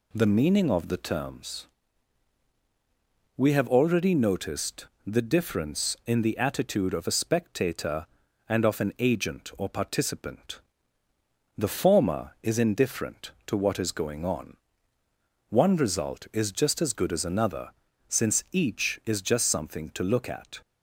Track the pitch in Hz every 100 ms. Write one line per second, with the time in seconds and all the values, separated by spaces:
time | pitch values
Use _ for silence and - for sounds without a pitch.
0 | _ 110 107 101 151 202 170 90 87 92
1 | - 85 69 65 - - - _ _ _
2 | _ _ _ _ _ _ _ _ _ _
3 | _ _ _ - 139 143 123 123 165 175
4 | 190 170 110 90 - 73 - - - _
5 | - 113 117 165 170 95 76 76 - -
6 | - 117 110 101 131 - 127 107 92 87
7 | 107 - - 170 - - 90 - 85 78
8 | - _ _ _ - 113 110 - 101 -
9 | 123 110 90 65 - - 98 - 98 -
10 | - - 73 62 - - _ _ _ _
11 | _ _ _ _ _ - 104 - 185 202
12 | 107 69 - _ 110 113 113 101 131 -
13 | 67 - - _ - 104 98 92 87 -
14 | 76 76 87 76 - - _ _ _ _
15 | _ _ _ _ _ 110 180 180 120 90
16 | 71 64 - 107 104 - 147 - 151 -
17 | 87 85 85 95 110 65 62 _ _ _
18 | _ - 110 - - 185 143 104 - -
19 | - 101 95 117 - 87 78 85 78 -
20 | 92 123 - 64 - - _ _